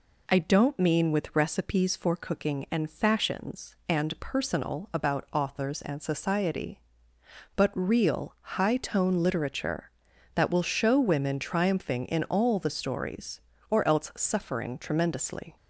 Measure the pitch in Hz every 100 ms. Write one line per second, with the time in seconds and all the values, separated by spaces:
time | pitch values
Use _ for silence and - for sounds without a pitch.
0 | _ _ - 185 - 196 254 - 180 165
1 | 165 151 - 156 151 - - 190 185 -
2 | 175 170 - 165 151 139 - 165 156 -
3 | 214 220 - - - - - _ - 156
4 | 151 - - 269 269 156 - 147 196 156
5 | 147 139 - 151 139 - 139 147 - 147
6 | - 151 - 202 185 - - - _ _
7 | _ _ - - - - 196 185 185 240
8 | 190 123 - _ - - 196 254 - 202
9 | 185 180 170 185 143 - 82 82 - _
10 | _ _ _ - 156 175 170 - 220 277
11 | 233 151 139 139 - 170 185 190 - 123
12 | 127 160 - 190 240 202 156 - - 120
13 | - - - - _ _ _ 220 - 156
14 | - - - 202 - 117 110 127 - 151
15 | 170 160 - - - -